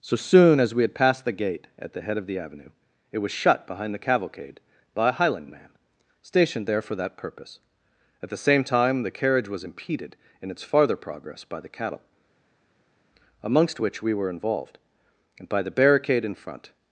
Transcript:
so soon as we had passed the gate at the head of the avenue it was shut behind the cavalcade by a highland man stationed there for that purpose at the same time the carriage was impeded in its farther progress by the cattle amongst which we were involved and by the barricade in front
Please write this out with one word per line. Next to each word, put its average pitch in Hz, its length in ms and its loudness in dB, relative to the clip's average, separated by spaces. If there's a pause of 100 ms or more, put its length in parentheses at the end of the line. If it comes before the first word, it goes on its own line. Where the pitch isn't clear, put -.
so - 120 0
soon 170 440 8
as 117 140 2
we 120 80 0
had 113 140 0
passed 131 300 0
the 120 60 -2
gate 95 360 -6 (100)
at - 160 -14
the 90 80 -8
head 104 160 -6
of 101 80 -6
the 92 140 -6
avenue 73 300 -14 (420)
it 110 80 -4
was 101 120 -2
shut - 360 2
behind 104 260 -8
the 104 60 -10
cavalcade 95 600 -4 (360)
by 113 140 2
a 123 80 -4
highland 101 320 -2
man - 200 -20 (540)
stationed 156 420 0
there 107 160 0
for 110 140 -8
that 90 220 -6
purpose - 420 -14 (640)
at 104 60 -12
the 107 80 -8
same 139 260 4
time 127 400 0
the 98 80 -4
carriage 131 360 -2
was 98 160 -8
impeded 92 520 -10 (260)
in 95 80 -10
its 92 140 -12
farther 143 320 2
progress - 480 -14
by 82 160 -10
the 85 100 -16
cattle 107 320 -8 (1400)
amongst 143 380 2
which 110 240 -4
we 113 100 0
were 98 160 -2
involved 87 480 -6 (640)
and - 80 -16
by 101 160 -2
the 90 80 -4
barricade 135 540 4
in 104 100 -6
front - 380 -16 (200)